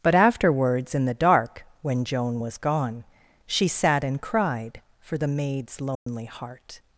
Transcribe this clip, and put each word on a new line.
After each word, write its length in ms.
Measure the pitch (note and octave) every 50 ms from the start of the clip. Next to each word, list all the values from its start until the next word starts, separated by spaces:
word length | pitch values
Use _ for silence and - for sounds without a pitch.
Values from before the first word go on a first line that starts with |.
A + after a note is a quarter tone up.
| -
But 120 | E3+ E3
afterwards 800 | F3+ G3+ A#3 A#3+ - - F3 C#3+ C3 C3 B2+ B2 B2+ C3 - -
in 100 | C#3+ C3
the 80 | B2+ A#2
dark 500 | - D#3+ F3 F3+ B2+ A2+ A#2 - - - - _ _
when 240 | - D3 B2+ B2 B2
Joan 360 | - C#3 B2+ A#2+ A#2+ A#2+ A#2
was 180 | A#2 A#2 -
gone 480 | - - D3 D3+ D#3 C3+ A#2 A2+ A#2+ A2+ _ _ _ _ _ _ _ _
she 200 | - - - G3+
sat 380 | E3 - - - E3 D3 C#3+ C#3
and 160 | C3+ C3+ C#3
cried 600 | - - - A3 G3+ E3 B2+ A2+ A2 A2+ - - _ _ _ _
for 160 | _ - E3
the 100 | D3 D3+
maid's 540 | C#3+ C#3+ C#3+ C#3+ C#3 C3+ C3+ A#2+ - - -
lonely 460 | C#3 C3+ C3 _ _ B2 A#2+ A#2 A2+
heart. 540 | A2+ - - C3 A#2+ B2+ - _ - - - _ _ _